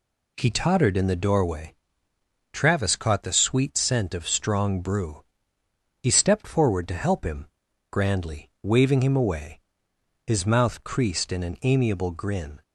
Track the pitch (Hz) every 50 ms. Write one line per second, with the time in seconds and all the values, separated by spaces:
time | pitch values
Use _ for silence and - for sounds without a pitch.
0 | _ _ _ _ _ _ _ - - 120 - - - 165 185 190 156 104 90 95
1 | 95 92 92 87 95 101 101 101 92 85 80 78 80 80 _ _ _ _ _ _
2 | _ _ _ _ _ _ _ _ _ _ - - - 151 175 160 113 - - -
3 | - 113 104 - - 92 85 - - - - 131 135 143 _ - - - 127 120
4 | 101 85 - 85 82 - - - - 107 104 101 101 101 95 90 87 95 98 104
5 | 92 78 76 - _ _ _ _ _ _ _ _ _ _ _ _ _ _ _ _
6 | - 127 - - - 185 208 214 - - - 165 156 127 98 90 87 - 95 87
7 | - 160 190 - - 87 76 71 69 - _ _ _ _ _ _ _ _ - 101
8 | 98 98 98 95 85 82 76 73 - _ _ _ - 98 110 123 135 131 143 131
9 | 127 135 135 135 123 101 85 76 76 78 - _ _ _ _ _ _ _ _ _
10 | _ _ _ _ _ - 113 95 85 107 113 120 123 113 - - _ - - -
11 | 127 101 85 - - - 92 90 90 87 87 - - 131 135 135 123 113 101 90
12 | 95 90 85 - - 101 101 95 87 82 76 - _ _